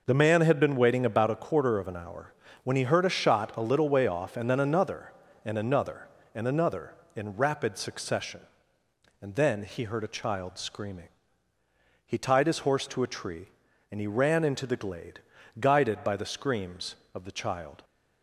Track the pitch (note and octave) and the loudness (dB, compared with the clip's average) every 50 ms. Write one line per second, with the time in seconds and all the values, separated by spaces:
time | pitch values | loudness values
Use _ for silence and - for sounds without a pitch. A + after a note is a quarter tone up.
0 | _ - B2+ C3+ D3+ D#3 E3+ E3+ D#3+ D#3+ D#3+ C#3+ D3+ C#3+ C#3 B2 B2 A#2+ A#2+ B2+ | _ 2 4 6 6 8 8 6 6 6 6 6 4 2 6 6 6 6 6 4
1 | B2+ A#2 G2+ A2+ A2 A2 A2 - - - D#3+ D3+ C3 B2 A2+ G2+ F#2 F#2 F2+ F2 | 0 2 4 4 4 4 0 -4 -4 0 0 2 2 2 0 0 -2 -4 -8 -10
2 | E2+ F2 F2 E2 E2 - _ _ _ - - _ _ B2+ C3 C3+ C3 A#2+ D#3+ F3+ | -12 -12 -14 -14 -16 -16 _ _ _ -20 -20 _ _ 0 0 2 4 4 4 4
3 | F3+ F#3+ - - - E3 A#2 G#2 G#2+ - - A2+ A2+ A2+ C3 D3+ D#3 D3 C#3+ C3+ | 4 2 0 2 4 4 4 4 2 -4 -6 -6 0 0 2 2 2 4 4 2
4 | B2+ G2+ F2 F2 F#2 F#2+ - B2+ A#2 A#2+ B2+ C3+ C#3 C#3 D3+ F3+ G3 - - - | 2 2 0 -2 -6 -8 -8 -4 -2 0 0 2 2 2 2 2 0 0 -4 -10
5 | - - - - _ _ _ _ _ A2+ G#2+ A2 G#2+ A#2+ C#3 B2+ G2 F2 - - | -12 -18 -20 -20 _ _ _ _ _ -4 -4 -4 -2 0 0 0 0 -2 -8 -14
6 | - - _ _ _ _ _ A2+ A2 B2 C#3 D#3 E3+ D#3+ G2 F2 C#2+ - - - | -18 -20 _ _ _ _ _ -6 -4 -2 0 0 0 0 -2 -6 -10 -12 -18 -20
7 | _ _ _ A2+ G#2 G#2 G2 G2+ C3+ D3 D3 - - A2 G2+ - - - - - | _ _ _ -10 -10 -8 -2 -2 -2 -2 0 -2 -4 -4 -4 -6 -10 -10 -10 -12
8 | - - A#2+ G#2+ - - - - - _ _ _ _ _ _ _ _ _ _ _ | -6 -4 -4 -4 -4 -8 -14 -16 -20 _ _ _ _ _ _ _ _ _ _ _
9 | _ _ _ _ - G2+ G2 C3+ D3 D3 A2 G#2 G2+ F#2 - - A#2+ G2+ A2+ A2+ | _ _ _ _ -16 -8 -2 0 0 0 0 -2 -6 -10 -8 -8 -8 -6 -6 -6
10 | G#2+ G#2 - - - A#2 G2+ F#2+ F2+ F#2 - - - - - - G#2+ G2+ F#2+ F2 | -6 -8 -10 -6 -4 -4 -4 -4 -6 -10 -10 -10 -12 -12 -10 -10 -10 -10 -10 -14
11 | E2 - _ _ _ _ _ _ _ _ _ _ _ _ _ _ _ _ _ _ | -16 -20 _ _ _ _ _ _ _ _ _ _ _ _ _ _ _ _ _ _
12 | _ _ - A2+ - - C3 C3 D3 E3 D#3 - - C#3+ C3+ C3 - - - C3 | _ _ -6 -4 0 2 4 4 4 2 0 0 0 0 0 0 -2 -6 -4 -4
13 | B2 A#2 - - - G2+ E2+ E2 F#2+ _ _ _ _ _ _ _ _ _ G2+ G#2 | -4 -4 -4 -10 -10 -10 -10 -10 -14 _ _ _ _ _ _ _ _ _ -8 -6
14 | G#2 G#2 G2+ A#2+ C3+ D3+ E3 E3 E3 D3 C3+ - C#3 A#2+ B2 - - G2 F2+ E2+ | -6 -2 0 2 2 2 2 2 2 0 -2 -2 -4 -4 -4 -4 -4 -8 -8 -10
15 | F2 F2+ - - _ _ _ - - - _ A2+ A2 C#3 C#3+ D3 C#3+ A#2 G#2 - | -14 -16 -18 -20 _ _ _ -20 -20 -20 _ 0 2 4 4 6 4 2 0 0
16 | - G#2+ G2+ G2 G2+ - - - - C#3 B2+ G#2+ F#2+ F2+ F2+ F2 - - - _ | -2 -2 -2 -2 -4 -8 -10 -6 -4 -2 -2 -2 -4 -8 -12 -12 -12 -14 -14 _
17 | _ _ _ F#2+ F2+ F#2+ - - - A2+ F#2 F2 E2 D2 D2 - _ _ _ _ | _ _ _ -14 -14 -12 -12 -8 -6 -6 -6 -6 -8 -14 -16 -20 _ _ _ _
18 | _ _ _ _ | _ _ _ _